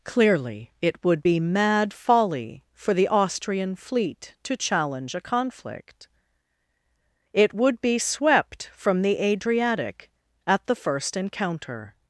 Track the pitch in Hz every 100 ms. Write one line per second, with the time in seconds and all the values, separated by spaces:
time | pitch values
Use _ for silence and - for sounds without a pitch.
0 | - 247 214 175 123 107 117 _ 170 -
1 | 180 165 175 170 165 190 214 214 208 -
2 | - 233 208 143 113 - _ _ - 185
3 | 196 208 190 - - 190 190 185 - 247
4 | 185 - - _ - 262 - 180 151 131
5 | 131 180 - 240 254 - 113 107 - _
6 | - _ _ _ _ _ _ _ _ _
7 | _ _ _ 190 208 202 254 240 247 233
8 | - - 302 254 - - - - 208 185
9 | 196 202 208 208 233 233 240 220 113 -
10 | - _ _ _ - 190 - 240 - 139
11 | - 190 196 - 190 165 - 117 104 _